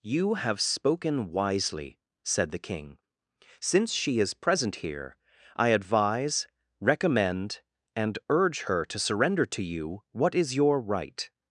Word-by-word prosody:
"You 165 - +1
have 110 - -2
spoken 145 - +1
wisely," 95 -7 -2 0.2
said - - +1
the - - -9
King; 75 -2 -9 0.6
"since 215 +5 +2
she 130 -6 +1
is 100 -4 +2
present - - +1
here, 70 -3 -8 0.4
I 115 - +3
advise, 110 +6 +2 0.3
recommend, 95 0 +1 0.3
and 110 -1 -2
urge 160 +1 +3
her - - 0
to - - -9
surrender 165 - +2
to - - -5
you 85 +1 -7
what 145 +11 +1
is 165 -8 +1
your 145 0 +4
right." 100 -5 -5
110 Hz, 135 wpm, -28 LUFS, 95-145 Hz, 0.6 s, your